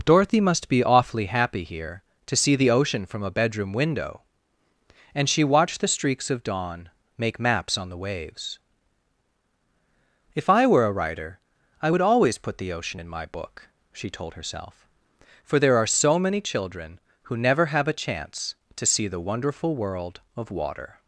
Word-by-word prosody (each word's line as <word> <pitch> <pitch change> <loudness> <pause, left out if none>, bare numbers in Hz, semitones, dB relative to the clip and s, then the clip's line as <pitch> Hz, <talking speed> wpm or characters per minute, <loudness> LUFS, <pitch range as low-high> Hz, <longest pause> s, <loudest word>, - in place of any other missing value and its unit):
"Dorothy 190 +8 +6
must 180 -5 +2
be 125 -2 +3
awfully 120 -4 +4
happy 120 -4 0
here. 80 +2 -11 0.2
To - - -4
see 145 - +5
the 135 -3 +4
ocean 120 -5 +2
from 105 +2 -9
a 95 - -5
bedroom 110 -1 -1
window!" 145 +8 -3 0.9
and 140 -1 +1
she 155 - +4
watched 150 +5 +3
the 205 - -1
streaks 140 -8 0
of 125 -3 -3
dawn 85 -2 -7 0.3
make 115 -1 -3
maps 120 -2 +1
on 95 -2 -9
the 90 -1 -13
waves. 95 -4 -8 1.8
"If 150 +3 -5
I 235 +7 +7
were 205 - +6
a 105 - -1
writer 80 -4 -6 0.4
I 155 - +1
would 180 +3 +3
always 210 - +4
put - - -10
the 95 -1 -7
ocean 85 +1 -7
in 85 0 -14
my 80 -1 -9
book," - - -14 0.2
she - - -9
told - - -11
herself, - - -11 0.6
"for 145 - +2
there 135 -4 +5
are 110 - +2
so 150 +9 +4
many 190 +3 -1
children 90 - -6 0.2
who 125 -3 -7
never 135 +8 +3
have 150 -1 0
a 155 - +1
chance - - -6 0.2
to - - -8
see 110 - +4
the 95 -3 -7
wonderful 140 - -3
world 95 -5 -7
of - - -9
water!" - - -8
120 Hz, 175 wpm, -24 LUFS, 95-150 Hz, 1.8 s, I